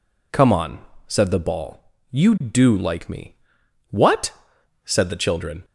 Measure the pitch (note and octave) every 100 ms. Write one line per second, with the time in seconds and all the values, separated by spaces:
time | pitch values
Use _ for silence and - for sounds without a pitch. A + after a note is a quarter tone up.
0 | _ _ _ - C3 F2+ D#2+ A#1+ - -
1 | - - G2 F#2 D#2+ D#2+ D2 - _ _
2 | _ B2+ G3+ A3 A#2 B2 B2+ G2+ F2+ E2+
3 | - E2+ E2 _ _ _ _ _ _ G2+
4 | E3+ G#4+ - _ _ _ _ _ - -
5 | F2+ F2 - E2+ E2 D#2+ -